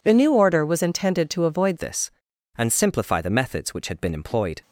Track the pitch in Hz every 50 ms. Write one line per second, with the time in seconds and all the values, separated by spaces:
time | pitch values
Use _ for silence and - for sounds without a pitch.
0 | _ - 220 240 277 311 294 226 202 190 170 160 151 151 170 160 185 175 175 -
1 | - 190 185 175 160 151 - 180 170 165 151 180 190 196 175 - - 62 - -
2 | - - _ _ _ _ _ _ _ _ _ - 117 113 - - 214 202 - 120
3 | 101 - 95 85 80 90 104 123 131 - - 78 - - - - - - 87 -
4 | - 87 80 78 76 - - 117 104 87 73 - _ _